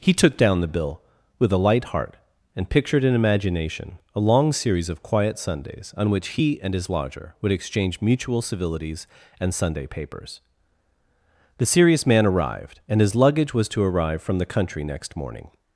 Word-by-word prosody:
He 185 Hz, -1 st, +4 dB
took 175 Hz, -2 st, +5 dB
down 100 Hz, -8 st, +4 dB
the 85 Hz, -3 st, -4 dB
bill 80 Hz, -5 st, -5 dB, 0.3 s
with -, -, +2 dB
a 95 Hz, -, +3 dB
light 105 Hz, +5 st, +3 dB
heart, -, -, -6 dB, 0.4 s
and 95 Hz, 0 st, -6 dB
pictured 145 Hz, -1 st, +2 dB
in 130 Hz, -2 st, +4 dB
imagination 95 Hz, -5 st, -1 dB, 0.2 s
a -, -, -4 dB
long 120 Hz, +8 st, +4 dB
series 90 Hz, -, -1 dB
of 85 Hz, -2 st, -8 dB
quiet 110 Hz, 0 st, -1 dB
Sundays, 80 Hz, -8 st, -8 dB
on 105 Hz, 0 st, 0 dB
which 95 Hz, -3 st, -1 dB
he 150 Hz, -2 st, 0 dB
and 95 Hz, 0 st, -5 dB
his 95 Hz, 0 st, -4 dB
lodger 80 Hz, -1 st, -6 dB
would 105 Hz, -, 0 dB
exchange 95 Hz, -1 st, -3 dB
mutual 120 Hz, +2 st, 0 dB
civilities 85 Hz, -7 st, -6 dB, 0.3 s
and 90 Hz, 0 st, -2 dB
Sunday 80 Hz, -7 st, -3 dB
papers. -, -, -12 dB, 1.2 s
The 125 Hz, -, +2 dB
serious 170 Hz, +4 st, +6 dB
man 110 Hz, -4 st, +6 dB
arrived, 90 Hz, -9 st, -2 dB
and 105 Hz, -, +2 dB
his 105 Hz, 0 st, +3 dB
luggage 140 Hz, +3 st, +4 dB
was 110 Hz, -3 st, 0 dB
to 105 Hz, -, -1 dB
arrive 85 Hz, -4 st, -1 dB
from 95 Hz, -, -2 dB
the 90 Hz, -, -4 dB
country 85 Hz, -7 st, -3 dB
next 70 Hz, -2 st, -9 dB
morning. -, -, -11 dB
100 Hz, 180 wpm, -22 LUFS, 85-115 Hz, 1.2 s, serious